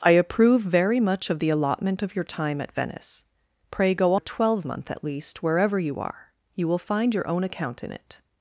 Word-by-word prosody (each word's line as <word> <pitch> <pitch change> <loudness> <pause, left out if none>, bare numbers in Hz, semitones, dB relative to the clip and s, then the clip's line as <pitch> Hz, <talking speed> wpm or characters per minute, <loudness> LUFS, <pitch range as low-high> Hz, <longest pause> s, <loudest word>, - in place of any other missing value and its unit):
I 170 - +8
approve 225 +8 +6
very 185 +6 +3
much 195 -4 0
of 175 - 0
the 160 0 +1
allotment 170 +7 0
of 205 -1 -5
your 180 - -1
time 150 -3 -4
at 140 - -7
Venice; - - -7 0.5
pray 190 -1 +2
go 185 0 +3
a 200 - +3
twelvemonth 225 - -2
at - - -8
least, 150 +2 -7
wherever 190 +5 +2
you 145 -5 -4
are. - - -9 0.2
You 170 -3 -2
will 175 +1 +1
find 215 +6 0
your 195 - -2
own 175 +2 -1
account 165 -9 -6
in - - -8
it. - - -15
180 Hz, 205 wpm, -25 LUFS, 165-205 Hz, 0.5 s, I